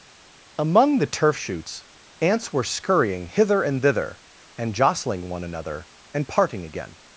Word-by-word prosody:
Among 225 - +5
the - - +1
turf 150 -2 +2
shoots 85 - -8 0.4
ants 215 +8 +1
were 135 -4 0
scurrying 100 - 0
hither 205 - +3
and 135 -2 -1
thither, 140 +1 0 0.3
and 115 -2 -5
jostling 95 -6 0
one 90 0 -7
another, 85 -2 -9 0.2
and 145 -1 -3
parting 130 - 0
again. 80 - -12
135 Hz, 140 wpm, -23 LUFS, -, 0.4 s, Among